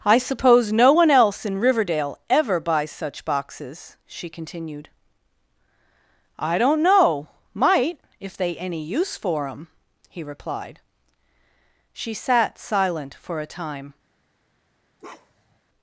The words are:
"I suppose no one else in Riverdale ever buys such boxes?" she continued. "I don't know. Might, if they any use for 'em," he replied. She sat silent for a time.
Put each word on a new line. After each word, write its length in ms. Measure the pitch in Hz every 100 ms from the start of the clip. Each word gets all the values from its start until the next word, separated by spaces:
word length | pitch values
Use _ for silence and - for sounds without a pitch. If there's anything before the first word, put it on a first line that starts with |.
"I 140 | 208 240
suppose 540 | - 254 262 247 214
no 200 | 220 254
one 200 | 311 320
else 340 | 269 214 -
in 120 | 208 196
Riverdale 640 | 240 233 185 156 143 - _
ever 320 | 277 254 175
buys 300 | 156 156 151
such 340 | - 156 -
boxes?" 720 | - 143 - - 131 160 - _ _
she 220 | - 170
continued. 600 | 170 160 170 160 147 147 _ _ _ _ _ _ _ _ _ _ _ _ _ _ -
"I 200 | 156 180
don't 240 | 254 302
know. 460 | 339 403 226 143 160 _ _
Might, 460 | 190 277 359 285 330 _ _
if 160 | 190 -
they 200 | 180 165
any 240 | 185 170
use 360 | 151 240 381 -
for 320 | 202 151 139
'em," 180 | 120 165 _ _ _ _
he 140 | 180
replied. 560 | 147 143 170 131 95 151 _ _ _ _ _ _ _ _ _ _ _
She 220 | - 226
sat 440 | 214 - 247 214 -
silent 580 | - 202 190 165 139
for 260 | - - 160
a 60 | 151
time. 460 | - 160 139 143 - _ _ _ _ _ _ _ _ _ _ - - _ _ _ _ _ _